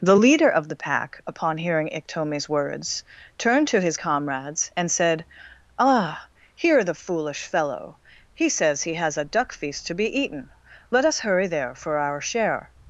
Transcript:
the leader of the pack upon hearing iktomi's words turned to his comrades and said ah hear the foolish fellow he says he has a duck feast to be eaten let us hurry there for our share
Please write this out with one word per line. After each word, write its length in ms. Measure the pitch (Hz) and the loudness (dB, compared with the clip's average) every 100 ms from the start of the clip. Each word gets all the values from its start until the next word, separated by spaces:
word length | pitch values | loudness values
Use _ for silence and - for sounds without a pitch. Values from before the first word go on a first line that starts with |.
the 120 | 175 | 6
leader 360 | 196 240 311 294 | 8 8 6 4
of 200 | 165 151 | 2 -2
the 80 | 156 | -10
pack 440 | 151 131 120 - - | -4 -4 -4 -12 -14
upon 300 | - 165 156 | -4 -2 -2
hearing 320 | 170 160 156 | -2 -2 -2
iktomi's 580 | 156 - 165 151 147 - | -8 -8 -6 -4 -4 -2
words 560 | 147 143 147 165 - - - - - | -2 -2 -6 -8 -8 -10 -20 -20 -2
turned 300 | 233 262 302 | 2 4 4
to 140 | 208 | 2
his 160 | 175 | 2
comrades 760 | 156 170 143 147 131 139 151 - - | -2 -2 0 0 -6 -6 -6 -4 -2
and 140 | 175 | -2
said 340 | - 170 160 - - - - _ - | 2 2 0 -6 -20 -20 -20 _ 2
ah 480 | 262 254 170 160 - _ _ | 4 4 0 -6 -16 _ _
hear 300 | - 339 294 | -2 2 4
the 80 | 185 | 2
foolish 540 | 151 - 170 151 143 | -4 -4 -4 -4 -8
fellow 500 | - 180 147 101 73 - _ - _ | -2 -2 0 -4 -10 -18 _ -20 _
he 160 | - 320 | -4 -2
says 340 | - 160 143 | 2 0 0
he 120 | 170 | -4
has 220 | 160 160 147 | -2 -2 -4
a 60 | |
duck 300 | 147 214 254 | -2 -2 -2
feast 340 | - 147 139 - | -6 -10 -8 -8
to 60 | |
be 240 | 175 220 262 | -4 -2 -2
eaten 300 | 277 147 131 _ _ - _ | -4 -8 -14 _ _ -20 _
let 140 | 247 | 2
us 140 | 311 - | 2 0
hurry 280 | 220 185 190 | 0 0 2
there 260 | 160 123 | -2 -4
for 220 | 131 160 151 | -6 -4 -2
our 220 | 143 143 | -2 -4
share 520 | - 233 208 131 - _ | -4 -2 0 -2 -6 _